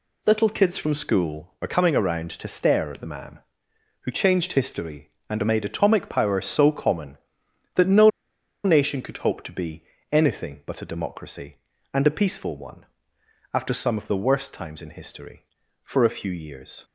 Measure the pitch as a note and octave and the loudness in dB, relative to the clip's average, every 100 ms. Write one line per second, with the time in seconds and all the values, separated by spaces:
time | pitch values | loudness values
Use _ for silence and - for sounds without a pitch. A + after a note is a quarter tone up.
0 | _ _ - A3 A3 - F3+ F3 D#3 D3 | _ _ 0 2 2 2 2 2 -2 -2
1 | - G#2 E2 D2+ D#2+ _ F#2+ - F3+ C3+ | 2 2 2 -6 -12 _ -2 2 2 2
2 | F#2 E2 E2+ - - - D#3 A#2 D2+ - | 0 -2 -6 -6 0 2 4 2 0 -8
3 | E2 C#2+ - - _ _ _ _ _ _ | -10 -10 -12 -18 _ _ _ _ _ _
4 | - - F#3+ F#3 - - B2 - E2 D2 | -4 2 2 2 2 0 0 -4 -8 -10
5 | - _ _ G#2+ G#2+ A2 G2+ - G#3 G#3 | -16 _ _ -4 0 0 -2 0 2 2
6 | - - G#2+ G2 - - D3 D3 - E2+ | 0 -2 0 0 0 4 4 4 -2 -2
7 | C#2+ C#2 _ _ _ _ _ - F3+ G3+ | -8 -16 _ _ _ _ _ 0 4 6
8 | G#3+ _ _ _ _ _ G3 D#3 C3+ C3+ | 6 _ _ _ _ _ 2 4 4 -4
9 | - - A2+ - - F2+ E2+ D#2+ _ _ | -8 -2 -2 -2 -8 -6 -6 -8 _ _
10 | _ D3+ D#3 - D#2 C#2+ - E2+ E2 E2+ | _ 2 2 0 -10 -10 -10 -10 -8 -6
11 | E2 - - - D2 - _ _ _ C#3 | -6 -6 -8 -8 -8 -16 _ _ _ 0
12 | C#3+ D3 G3+ - F2+ C#2+ C2 - - _ | 0 2 0 0 -2 -8 -12 -16 -20 _
13 | _ _ _ _ _ C3 - B2+ B2+ G#2+ | _ _ _ _ _ -4 0 2 2 0
14 | - G2 A2+ C3+ - - E2 D#2 D#2+ E2+ | -2 0 2 0 -2 -6 -10 -10 -12 -10
15 | D#2+ - D2 C#2+ _ _ _ _ - C#3 | -10 -10 -16 -18 _ _ _ _ -2 2
16 | A#2 - G2 F2+ D#2 C2+ - - - | 2 2 -6 -6 -8 -12 -12 -12 -12